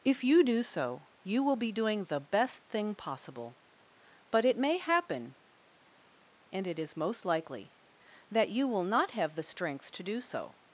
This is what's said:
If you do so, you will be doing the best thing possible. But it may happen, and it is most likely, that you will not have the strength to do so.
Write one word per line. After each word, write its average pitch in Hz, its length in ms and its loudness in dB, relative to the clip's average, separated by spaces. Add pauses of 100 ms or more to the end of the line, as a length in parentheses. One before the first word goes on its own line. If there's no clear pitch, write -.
If 269 200 2
you 302 200 8
do 240 200 4
so, 135 440 -4 (140)
you 220 220 0
will 277 140 4
be 226 140 -2
doing 214 340 0
the 143 160 -2
best 208 420 0
thing 208 320 -4
possible. 131 640 -10 (720)
But 226 140 4
it 254 120 4
may 285 220 0
happen, 170 560 -2 (1160)
and 190 140 -4
it 165 120 -4
is 156 180 -6
most 170 300 -4
likely, 160 480 -2 (560)
that 214 200 2
you 247 160 0
will 202 200 0
not 247 240 2
have 160 260 -2
the 165 60 -4
strength 147 500 -6
to - 120 -12
do 220 180 -4
so. 80 340 -8 (180)